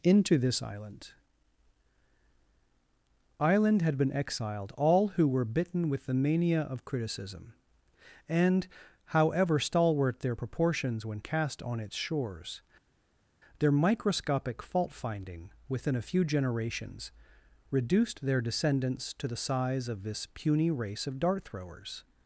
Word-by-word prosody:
Into 180 -2 +7
this 125 -2 +1
island 105 +1 -12 2.3
island 205 +5 +5
had 155 -4 +1
been 135 -1 +3
exiled 105 -8 -4
all 175 +8 +5
who 170 -5 +3
were 130 -2 +1
bitten 170 +7 -1
with 135 -1 -4
the 130 - -3
mania 160 +4 +3
of 130 -4 -8
criticism, 110 - -7 0.7
and, 180 +3 +3 0.4
however 160 0 +3
stalwart 140 -5 +2
their 125 -3 -2
proportions 120 -2 -1
when 110 -1 -7
cast 155 +4 -3
on 120 -2 -5
its 105 -2 -9
shores, 115 - -5 1.0
their 150 -1 +4
microscopic 145 - +1
fault 180 -1 -2
finding 95 -7 -9 0.2
within 130 +1 -2
a 120 - -3
few 185 - +1
generations 125 - -3 0.6
reduced 160 - +1
their 135 -2 +1
descendants 130 +1 -1
to - - -6
the 120 -3 -6
size 130 -1 -2
of 105 -5 -7
this 110 -1 -6
puny 155 +1 +1
race 115 -5 -4
of 135 -1 -6
dart 185 +4 0
throwers. 90 -2 -12
135 Hz, 125 wpm, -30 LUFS, 115-165 Hz, 2.3 s, Into